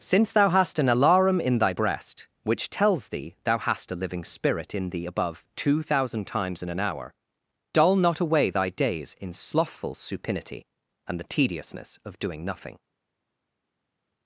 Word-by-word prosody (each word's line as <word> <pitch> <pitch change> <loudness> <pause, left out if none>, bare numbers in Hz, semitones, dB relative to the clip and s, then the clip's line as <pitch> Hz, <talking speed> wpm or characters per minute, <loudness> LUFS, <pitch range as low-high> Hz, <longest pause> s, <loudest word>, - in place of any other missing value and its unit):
Since 215 +4 +3
thou 205 -3 +6
hast 185 -3 +3
an 135 -4 +4
alarum 180 +10 +6
in 125 -6 +1
thy 95 -4 +3
breast, 90 - -3 0.2
which - - 0
tells 190 - +2
thee - - -8
thou - - +2
hast - - -2
a 90 - -4
living 90 -1 -5
spirit - - -2
in 95 -3 -3
thee 85 -1 -5
above 90 - -3
two 145 +2 +2
thousand 130 -8 0
times 95 -5 -3
in 90 - -5
an 85 +1 -5
hour, 100 -5 -3 0.6
dull 165 +5 +6
not 175 -3 +3
away 160 -3 +3
thy 95 -1 0
days - - -2
in 95 -3 -9
slothful 90 - -2
supinity - - -6 0.5
and 90 - -4
the 85 - -10
tediousness - - -2
of - - -14
doing 80 +2 -5
nothing. 95 +1 -8
120 Hz, 165 wpm, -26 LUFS, -, 0.6 s, thou